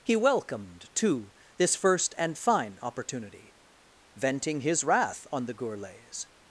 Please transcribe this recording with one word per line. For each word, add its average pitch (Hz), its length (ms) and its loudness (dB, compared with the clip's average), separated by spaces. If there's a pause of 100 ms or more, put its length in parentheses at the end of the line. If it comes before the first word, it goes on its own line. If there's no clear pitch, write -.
He 226 120 4
welcomed, 139 800 0
too, 135 360 2 (260)
this 180 180 4
first 185 420 2
and 165 200 -2
fine 123 440 0
opportunity 117 720 -10 (600)
venting 135 460 -2
his 139 220 2
wrath 170 480 2
on 127 140 -2
the 120 80 -8
Gourlays. 104 720 -10 (240)